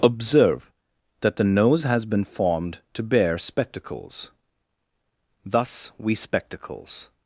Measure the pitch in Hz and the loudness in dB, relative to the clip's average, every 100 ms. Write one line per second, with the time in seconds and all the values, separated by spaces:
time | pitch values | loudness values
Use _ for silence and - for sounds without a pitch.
0 | 120 117 113 147 104 64 - _ _ _ | 2 2 2 4 4 2 -8 _ _ _
1 | _ _ 107 - 101 98 113 160 143 120 | _ _ -2 2 2 4 4 2 0 -2
2 | 113 104 98 - 92 82 87 - _ - | 0 -2 -2 -2 -2 0 -4 -10 _ -10
3 | 113 123 90 85 - - 123 95 - 58 | 0 2 2 -2 -4 -6 -6 -10 -12 -14
4 | 50 - - _ _ _ _ _ _ _ | -12 -14 -16 _ _ _ _ _ _ _
5 | _ _ _ _ 98 117 123 - - - | _ _ _ _ -2 0 0 -4 -6 -6
6 | 110 110 - 98 - - - 65 - - | -2 -2 -2 -4 -4 -16 -14 -14 -14 -18
7 | - _ | -18 _